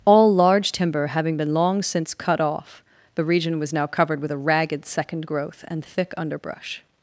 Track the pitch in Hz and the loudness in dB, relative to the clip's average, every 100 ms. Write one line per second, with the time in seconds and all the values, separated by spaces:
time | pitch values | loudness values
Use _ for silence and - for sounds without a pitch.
0 | - 214 220 185 180 196 196 - 175 151 | 8 8 8 6 6 4 0 -2 -2 0
1 | 147 151 160 156 151 156 180 196 190 175 | -2 -2 -2 -2 0 2 2 0 -2 -4
2 | 160 - - 160 151 156 - - _ _ | -4 -6 -2 0 0 -4 -12 -20 _ _
3 | _ - 160 175 165 165 151 151 147 - | _ -4 0 0 0 -2 -2 -2 -2 0
4 | 160 151 147 143 143 156 160 147 - - | 0 0 -4 -4 0 2 0 -6 -6 -6
5 | 147 165 156 151 143 - - 165 - - | -4 -8 -6 -6 -6 -12 -10 -10 -6 -6
6 | 180 - 160 147 - - - - _ _ | -4 -6 -6 -8 -10 -12 -12 -16 _ _